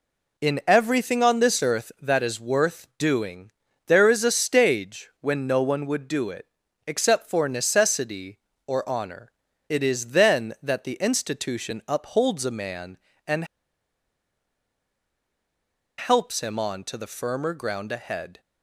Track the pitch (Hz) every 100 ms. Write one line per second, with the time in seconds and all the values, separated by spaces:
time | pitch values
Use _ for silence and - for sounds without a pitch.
0 | _ _ _ _ 147 139 - 214 220 254
1 | - 247 240 233 240 - 131 113 - -
2 | 135 135 120 110 117 135 165 - - _
3 | 151 127 101 90 98 _ _ _ - 175
4 | 214 233 233 226 - 254 220 113 95 -
5 | - _ 135 143 131 131 135 143 143 147
6 | 131 151 107 90 - _ _ _ - 151
7 | - 226 - 175 147 123 - 208 214 -
8 | 120 98 95 101 _ _ - 131 139 123
9 | 101 90 113 _ _ _ _ 151 135 123
10 | 117 147 214 143 113 - 139 127 - 120
11 | 208 262 - - - 120 - 113 - 147
12 | - 220 254 170 127 113 98 90 90 92
13 | _ _ - 151 165 _ _ _ _ _
14 | _ _ _ _ _ _ _ _ _ _
15 | _ _ _ _ _ _ _ _ _ -
16 | - 247 - - 113 110 107 95 95 120
17 | 107 - 123 131 156 165 120 101 104 120
18 | - 92 85 - _ _